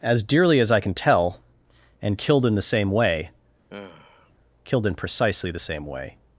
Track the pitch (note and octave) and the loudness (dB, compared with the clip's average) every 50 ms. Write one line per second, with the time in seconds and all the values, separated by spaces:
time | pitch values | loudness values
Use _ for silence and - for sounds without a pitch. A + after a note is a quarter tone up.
0 | - A#2 A#2+ A#2 G2+ - C3+ D#3+ F3+ F3 D#3 C3 A2+ G#2+ A#2 G#2 - G2+ F2+ - | 0 0 0 0 0 0 2 2 4 4 4 4 4 4 2 2 2 -2 -6 0
1 | - D3 B2+ F2+ F2 F2 - - _ _ _ _ _ _ _ _ _ _ _ _ | 2 4 4 4 2 0 -4 -8 _ _ _ _ _ _ _ _ _ _ _ _
2 | - G#2 G2+ G2 - - D3 C#3 B2+ A#2+ G#2+ G2+ F#2+ - - A2 G2+ G2 G2 A2+ | -4 -4 -4 -4 0 2 2 4 4 2 2 2 0 0 0 0 0 0 0 2
3 | A#2 F#2+ E2 D#2 D#2 - _ _ _ _ _ _ _ _ G2 G2+ G2+ F#2 E2 E2 | 2 2 0 -2 -4 -10 _ _ _ _ _ _ _ _ -18 -16 -16 -18 -20 -20
4 | - - _ _ _ _ _ _ _ _ _ _ _ - - B2 G#2+ G#2 F2+ - | -20 -20 _ _ _ _ _ _ _ _ _ _ _ -4 -2 0 0 -2 -4 -4
5 | - F2+ - - B2 G#2+ F#2+ - - F2+ E2 E2+ - - D#2+ D2 D2 D2 C2+ C2 | -4 -2 0 0 0 0 0 -2 -6 -6 -4 -6 -6 -4 -6 -8 -8 -10 -10 -12
6 | C2 - - _ _ _ _ | -12 -14 -16 _ _ _ _